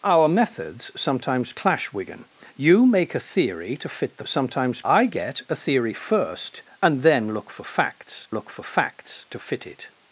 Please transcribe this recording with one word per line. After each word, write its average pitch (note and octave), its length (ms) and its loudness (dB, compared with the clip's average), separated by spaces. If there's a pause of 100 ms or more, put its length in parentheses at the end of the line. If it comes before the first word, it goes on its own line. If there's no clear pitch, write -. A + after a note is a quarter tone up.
"Our E3 240 6
methods A#2+ 680 0
sometimes B2+ 580 -2
clash, - 400 -2
Wigan. - 320 -8 (300)
You F3 300 6
make G3 300 4
a E3+ 40 2
theory G#2 580 -2
to - 100 -10
fit - 300 -6
the - 80 -12
sometimes; B2+ 600 -2
I F3+ 220 4
get A#2+ 440 -6
a D#3+ 60 -2
theory A#2+ 380 0
first, - 720 -4 (180)
and D3 200 2
then A#2+ 320 4
look G#2+ 160 -6
for - 140 -16
facts - 680 -6
look - 160 -6
for - 140 -16
facts - 680 -4
to A#2+ 80 -10
fit - 280 -8
it. - 260 -18 (180)